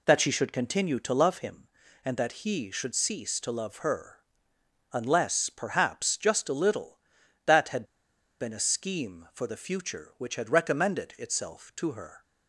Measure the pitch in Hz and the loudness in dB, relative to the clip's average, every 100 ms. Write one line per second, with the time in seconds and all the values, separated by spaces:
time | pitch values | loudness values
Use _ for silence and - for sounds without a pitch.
0 | - 147 147 - 127 131 120 196 185 127 | 6 6 6 2 0 0 -2 0 0 -2
1 | - 127 170 - 107 90 _ _ _ _ | 0 4 4 2 -10 -12 _ _ _ _
2 | 131 127 120 - 208 190 101 - 131 - | -4 -2 -4 -4 -4 -4 -4 -6 -4 -2
3 | - 202 101 - - 120 110 - 160 101 | -2 -4 -6 -6 -4 -4 -6 -4 -2 -2
4 | - - _ _ _ _ _ _ _ 123 | -6 -20 _ _ _ _ _ _ _ -4
5 | 117 165 139 - - - 110 175 175 - | 2 2 2 -2 -4 -6 -2 2 2 0
6 | - - 208 214 - 139 190 165 - _ | -4 0 2 0 -2 2 2 0 -8 _
7 | _ _ _ _ - 156 - 127 107 _ | _ _ _ _ 6 6 6 -6 -6 _
8 | _ _ _ _ 117 107 - - 190 185 | _ _ _ _ -8 -2 -2 0 -2 -4
9 | 113 85 82 - 117 107 - 185 - 82 | -4 -8 -18 -6 -6 -6 -6 -6 -6 -10
10 | 76 _ 123 - 107 160 160 143 190 160 | -14 _ -8 -6 4 4 4 0 0 0
11 | 85 - 120 - 87 82 - - 165 110 | -6 -12 -6 -4 -6 -12 -18 -6 -6 -6
12 | 80 - _ _ | -12 -16 _ _